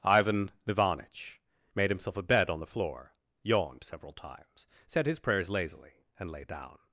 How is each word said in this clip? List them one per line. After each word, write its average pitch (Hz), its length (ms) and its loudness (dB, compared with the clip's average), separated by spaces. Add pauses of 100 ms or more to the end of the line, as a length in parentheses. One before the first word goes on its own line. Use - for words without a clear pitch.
Ivan 101 480 4 (160)
Ivanitch 95 720 0 (360)
made 98 140 2
himself 98 280 -2
a 98 60 -6
bed 98 260 4
on 80 120 -2
the 80 80 -8
floor, 71 460 -6 (300)
yawned 87 400 0
several - 300 -14
times, - 540 -18 (200)
said 156 200 0
his 160 120 -2
prayers 98 300 0
lazily, 80 560 -6 (140)
and 90 120 -8
lay 73 140 -12
down. 73 340 -12 (140)